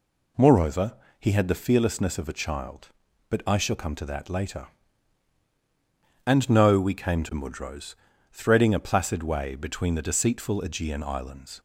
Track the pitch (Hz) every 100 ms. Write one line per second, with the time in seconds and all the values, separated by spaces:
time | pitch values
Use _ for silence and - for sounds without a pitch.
0 | _ _ _ - 139 110 80 78 107 -
1 | _ _ 113 101 90 87 - 120 117 -
2 | 92 - 76 - - 71 64 - - _
3 | _ _ _ 113 - 101 - 113 82 78
4 | 71 71 73 92 98 - 65 _ _ _
5 | _ _ _ _ _ _ _ _ _ _
6 | _ _ - 135 127 110 107 98 95 101
7 | - 85 78 76 67 64 65 71 - -
8 | _ _ _ - - 113 113 98 - 98
9 | - 87 80 76 69 67 71 - 87 80
10 | 76 - 113 123 - 101 85 - 80 73
11 | 71 67 64 69 - -